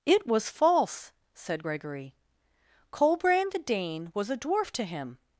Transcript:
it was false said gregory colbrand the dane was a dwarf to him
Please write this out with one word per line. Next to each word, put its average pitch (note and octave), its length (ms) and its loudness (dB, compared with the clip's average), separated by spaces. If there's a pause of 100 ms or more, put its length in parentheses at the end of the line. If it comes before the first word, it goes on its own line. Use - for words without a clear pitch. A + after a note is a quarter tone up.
it G4+ 200 4
was A3 240 0
false D#4 640 2 (220)
said D#3+ 300 -6
gregory D3 540 -6 (800)
colbrand F4+ 600 2
the F#4 80 -4
dane E3+ 540 -4
was G#3 160 -2
a C4+ 60 -2
dwarf F4+ 360 -2
to A#3 120 -4
him C#3+ 340 -8 (220)